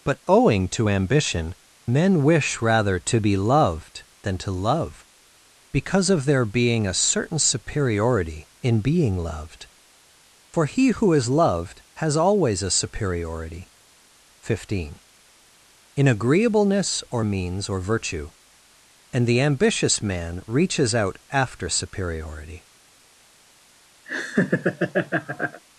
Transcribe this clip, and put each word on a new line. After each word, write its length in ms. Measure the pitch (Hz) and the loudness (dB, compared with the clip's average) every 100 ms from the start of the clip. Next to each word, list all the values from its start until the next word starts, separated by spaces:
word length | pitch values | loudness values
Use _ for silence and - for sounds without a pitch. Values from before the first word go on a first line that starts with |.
But 160 | - 135 - | -2 -4 4
owing 400 | 208 240 101 92 | 6 6 2 0
to 200 | - 107 | 0 2
ambition 680 | 98 95 101 - 87 82 - _ _ - | 2 2 2 0 -4 -6 -10 _ _ 0
men 380 | 127 185 180 | 2 4 4
wish 380 | 139 165 - - | 4 4 0 -2
rather 380 | 113 113 104 90 | 2 2 2 0
to 200 | - 117 | 0 0
be 160 | 104 98 | 2 2
loved 680 | 104 147 120 82 - - - _ | 2 4 2 -2 -12 -20 -20 _
than 160 | 104 92 | -6 -6
to 140 | - | -6
love, 540 | 92 101 160 131 - - _ _ _ _ _ _ | -4 -2 -2 -4 -10 -20 _ _ _ _ _ _
because 360 | 139 - 196 180 | -4 0 0 2
of 160 | 185 131 | 2 2
there 200 | 135 113 | 2 2
being 420 | 117 120 117 101 | 2 2 2 0
a 60 | |
certain 460 | - - 214 - 156 | 0 0 -2 -2 0
superiority 1080 | - - - 147 135 104 117 117 82 78 - _ | 0 -2 -4 -2 0 2 2 2 -2 -8 -18 _
in 180 | 127 117 | 0 2
being 380 | 110 175 131 92 | 2 2 2 0
loved. 500 | 80 78 80 - - _ _ _ _ _ _ _ _ | -4 -8 -14 -18 -20 _ _ _ _ _ _ _ _
For 120 | 175 147 | -2 0
he 240 | - 262 | 2 2
who 220 | - 208 | 4 4
is 160 | 156 117 | 4 2
loved 520 | 143 160 85 90 - _ - | 2 2 0 -4 -14 _ -4
has 200 | 160 147 | -2 2
always 480 | 175 208 143 95 | 2 2 2 0
a 80 | 95 | -2
superiority 1000 | - - - 98 87 82 82 82 85 92 _ _ _ _ _ _ _ | -2 -4 -6 -4 -4 -6 -8 -10 -12 -18 _ _ _ _ _ _ _
fifteen 600 | - 110 - 98 76 - _ _ _ _ _ _ _ _ _ - | -6 -6 -4 -6 -6 -14 _ _ _ _ _ _ _ _ _ 2
in 100 | 139 | 2
agreeableness 960 | 107 113 165 233 208 202 196 - - - | 4 2 2 2 2 2 2 -2 -6 -6
or 140 | 120 | -2
means 440 | 107 98 87 95 101 | 0 -2 -4 -6 -4
or 120 | 95 | -4
virtue, 500 | 92 113 - 82 73 _ _ _ _ _ _ _ _ | -2 -4 -4 -8 -10 _ _ _ _ _ _ _ _
and 140 | 127 | -2
the 160 | 120 120 | 2 2
ambitious 580 | 147 139 220 - 135 - | 2 2 0 2 -2 0
man 440 | 104 90 85 87 | -2 -4 -6 -10
reaches 480 | - 123 185 - 127 | -2 0 0 0 0
out 240 | 117 98 - _ | 0 -2 -4 _
after 380 | 139 127 - 87 | -2 -2 -4 -6
superiority. 1000 | - - - 90 80 78 78 76 82 _ _ _ _ _ _ _ _ _ _ _ _ _ _ - - - - 180 170 180 - - 202 185 160 - 143 - - _ | -4 -6 -8 -6 -6 -10 -14 -16 -18 _ _ _ _ _ _ _ _ _ _ _ _ _ _ -12 -10 -2 -2 0 0 -2 -4 -4 -4 -4 -6 -6 -8 -10 -10 _